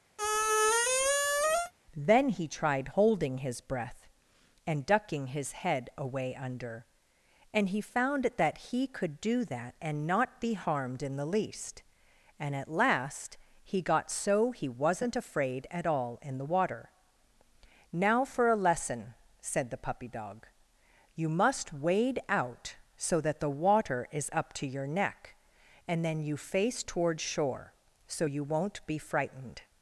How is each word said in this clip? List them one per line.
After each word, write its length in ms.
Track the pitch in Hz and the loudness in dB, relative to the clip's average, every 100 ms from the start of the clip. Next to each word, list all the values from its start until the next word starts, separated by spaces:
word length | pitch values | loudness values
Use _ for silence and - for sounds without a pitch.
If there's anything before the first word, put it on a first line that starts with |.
| _ - 427 427 427 427 427 466 480 523 539 571 571 571 605 659 698 _ - | _ -4 0 2 4 6 6 4 4 2 4 2 2 2 2 2 -2 _ -14
Then 340 | 156 147 233 277 | -6 4 4 4
he 180 | 190 160 | -2 -6
tried 420 | - 156 139 127 | -2 -2 0 -2
holding 520 | - 220 208 143 131 | 4 4 4 -2 -4
his 220 | 135 120 | -6 -8
breath 480 | - 127 113 - - _ _ _ _ _ - | -6 -6 -6 -12 -20 _ _ _ _ _ -4
and 200 | 147 131 | -4 2
ducking 420 | 208 - 147 135 | 2 2 -6 -4
his 240 | 147 131 | -4 -6
head 380 | - 185 143 123 - | -4 -2 -2 -2 -8
away 400 | 135 135 127 123 | -6 -4 -4 -6
under, 480 | 131 123 123 113 - _ _ _ _ _ _ | -8 -8 -8 -10 -16 _ _ _ _ _ _
and 140 | 214 196 | 0 0
he 120 | 208 | -2
found 500 | - 247 262 285 240 - | -2 0 2 2 0 2
that 220 | 156 - | 2 2
he 280 | - 247 269 | -6 -2 -2
could 340 | - 175 143 | -2 -4 -2
do 240 | 214 247 | 0 0
that 300 | 214 123 120 - | 0 -6 -8 -8
and 260 | 156 147 151 | -4 -2 2
not 340 | 190 247 - | 2 2 -2
be 140 | 233 | -2
harmed 480 | 202 - 147 127 127 | -2 0 0 -2 -4
in 140 | 143 139 | -6 -4
the 100 | 147 | 0
least, 560 | 214 175 - - - _ _ _ _ _ _ | 0 -2 -8 -14 -14 _ _ _ _ _ _
and 180 | 147 139 | -4 -4
at 120 | - | -4
last 680 | 160 262 156 135 - - - - - | 2 2 2 -2 -10 -14 -18 -20 -20
he 180 | - 190 | -4 -2
got 300 | 170 156 - | 2 2 2
so 400 | - - 208 240 | -4 2 4 4
he 180 | 240 143 | 0 -6
wasn't 480 | 120 151 185 240 | 0 0 2 -2
afraid 520 | 247 - 160 131 127 - | -2 -4 -2 0 -2 -6
at 160 | 175 170 | -4 0
all 320 | 143 120 120 | 0 0 -6
in 160 | 143 131 | -8 -6
the 60 | 139 | 0
water. 440 | 180 180 117 - _ _ _ _ _ _ _ - - _ | 2 2 -2 -12 _ _ _ _ _ _ _ -20 -20 _
"Now 320 | 170 202 233 | 0 4 4
for 240 | 269 - 233 | 2 2 4
a 80 | 220 | 6
lesson," 560 | 180 165 - 120 107 - - _ | 4 2 0 -6 -8 -18 -20 _
said 280 | - 160 123 | -4 -2 -2
the 80 | 127 | -6
puppy 320 | 123 - 120 | -6 -6 -8
dog. 380 | 117 107 107 - _ _ _ _ _ _ | -10 -10 -14 -20 _ _ _ _ _ _
"You 140 | - 160 | -4 0
must 440 | 160 233 277 - | 4 4 2 -8
wade 460 | 147 156 196 247 247 - | -2 2 4 2 0 0
out 460 | 190 123 117 - - - _ | 0 0 -6 -16 -16 -20 _
so 240 | - 165 | 0 2
that 200 | 151 147 | 2 0
the 100 | 151 | -2
water 580 | 143 180 214 - 123 - | 2 4 4 4 -4 -2
is 200 | 170 - | -6 -2
up 220 | 160 - | -2 -4
to 120 | - 139 | -6 -6
your 200 | 135 139 | -4 -2
neck, 500 | 175 175 - - - _ _ - - - | 0 0 -2 -20 -20 _ _ -20 -16 -2
and 160 | 165 | 0
then 180 | 165 156 | 0 -2
you 160 | 151 147 | -2 -4
face 460 | - 190 226 - | 0 2 2 0
toward 380 | - 180 170 160 | -6 0 2 0
shore, 540 | - - 147 110 - _ _ _ - | -4 0 0 -2 -10 _ _ _ -14
so 180 | - | -2
you 220 | 156 143 | -2 0
won't 420 | 143 156 196 - - | -2 0 0 -6 -6
be 120 | 156 | -6
frightened. 640 | - 151 139 131 123 - - _ | -2 -2 -2 -6 -14 -14 -20 _